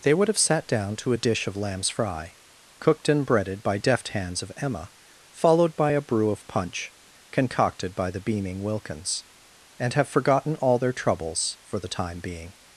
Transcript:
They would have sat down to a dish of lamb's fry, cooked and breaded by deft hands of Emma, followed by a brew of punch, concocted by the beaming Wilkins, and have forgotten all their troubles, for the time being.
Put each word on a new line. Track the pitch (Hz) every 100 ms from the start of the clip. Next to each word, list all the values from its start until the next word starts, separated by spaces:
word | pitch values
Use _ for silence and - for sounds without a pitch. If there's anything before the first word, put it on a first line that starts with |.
They | 139
would | 160 208
have | 208
sat | - 156 -
down | 117 98 107
to | 131
a | 117
dish | 120 110 -
of | 101
lamb's | 101 95 95
fry, | - 110 80 82 - - - - -
cooked | - 151 -
and | 147 135
breaded | 117 95 95
by | 110 101
deft | 131 120 -
hands | 107 90 87
of | 95 -
Emma, | 143 95 82 - - - -
followed | - 170 165 170
by | - 147
a | 147
brew | 139 113 107
of | 101 -
punch, | 107 90 - - - - - -
concocted | - 131 - 101 - 92 92
by | 92
the | 95
beaming | 104 107 95 92
Wilkins, | 101 107 - 78 90 - - - - - - -
and | 123
have | 143 135
forgotten | 143 135 135 151 156
all | 131 123
their | 127
troubles, | 127 - 90 82 82 - -
for | - 104
the | -
time | - 87 87
being. | 90 85 85 - -